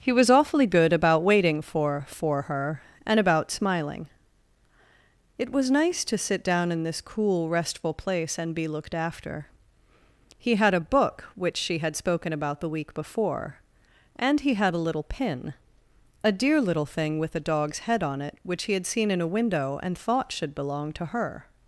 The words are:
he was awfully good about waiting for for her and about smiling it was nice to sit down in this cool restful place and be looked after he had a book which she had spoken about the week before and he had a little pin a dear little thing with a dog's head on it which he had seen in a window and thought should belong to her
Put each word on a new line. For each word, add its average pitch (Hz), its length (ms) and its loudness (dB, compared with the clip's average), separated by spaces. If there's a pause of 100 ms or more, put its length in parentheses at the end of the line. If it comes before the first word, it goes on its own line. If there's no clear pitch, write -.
he 254 100 0
was 247 200 6
awfully 285 340 6
good 170 280 4
about 160 280 4
waiting 175 400 4
for 147 460 -2
for 147 360 -2
her 143 380 -4 (240)
and 220 140 4
about 175 320 2
smiling 160 560 -4 (1300)
it 247 140 -4
was 262 180 0
nice 311 360 2
to 220 120 -2
sit - 260 -2
down 175 280 0
in 165 100 -2
this 165 200 -4
cool 185 480 0
restful 165 440 -2
place 170 460 -4
and 165 160 -4
be 160 120 -2
looked 156 280 -6
after 160 500 -6 (960)
he 240 160 2
had 202 180 6
a 180 60 2
book - 480 2 (100)
which 180 220 -2
she 165 220 -4
had 156 180 -4
spoken 170 360 -2
about 151 280 -4
the 170 80 -4
week 156 260 -6
before 156 600 -4 (580)
and 277 240 0
he 269 160 0
had 190 180 2
a 170 120 -2
little 151 180 -2
pin 147 500 -6 (720)
a 214 80 4
dear 269 300 2
little 160 240 0
thing 156 340 -2
with 160 160 -4
a 165 60 -2
dog's 151 380 -2
head 233 220 0
on 139 200 -2
it 143 240 -8
which 175 200 -4
he 208 100 0
had 185 120 -4
seen 214 240 0
in 180 100 2
a 170 140 -2
window 165 480 0
and 180 160 -4
thought 254 320 -2
should 147 240 -6
belong 143 380 -4
to 170 140 -8
her 170 420 -6 (180)